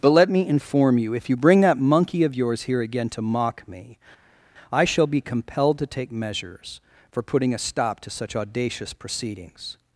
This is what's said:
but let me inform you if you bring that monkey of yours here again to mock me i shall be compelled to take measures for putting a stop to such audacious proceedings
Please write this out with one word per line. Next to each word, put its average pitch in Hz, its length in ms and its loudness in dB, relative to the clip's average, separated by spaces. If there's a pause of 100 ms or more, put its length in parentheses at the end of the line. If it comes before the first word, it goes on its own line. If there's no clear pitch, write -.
but 139 80 6
let 170 200 6
me 190 180 0
inform 139 500 2
you 113 160 -2
if 120 160 -6
you 131 80 2
bring 170 240 6
that 175 160 4
monkey 160 460 2
of 143 120 0
yours 120 280 -2
here 127 180 -2
again 117 280 -4
to 113 120 -8
mock 117 460 -4
me 101 320 -18 (720)
i 143 120 4
shall 165 220 2
be 143 160 -2
compelled 143 560 0
to 143 80 -4
take 127 260 -10
measures 107 720 -10 (300)
for 123 100 -4
putting 127 320 0
a 110 60 -6
stop - 420 -4
to - 80 -16
such - 260 -10
audacious 113 560 -6
proceedings - 840 -12 (180)